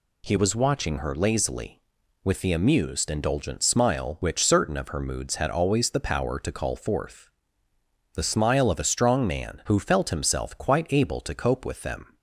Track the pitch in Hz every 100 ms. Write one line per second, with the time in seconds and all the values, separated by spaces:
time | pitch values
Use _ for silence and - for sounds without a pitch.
0 | _ _ - 98 98 113 135 143 82 71
1 | 73 69 101 110 - 62 55 _ _ _
2 | _ _ 95 92 95 82 104 156 71 69
3 | - 76 71 71 71 64 - - 123 69
4 | 64 78 85 - - 170 - 71 69 73
5 | 67 65 67 - 78 - 90 110 120 135
6 | - 69 64 67 - - 65 64 - 95
7 | - - - _ _ _ _ _ _ _
8 | _ - - 113 110 135 123 80 - -
9 | 120 127 110 69 57 - - 104 - 190
10 | 170 82 65 67 55 - - 147 160 147
11 | 131 67 - 147 120 131 - - - 57
12 | - _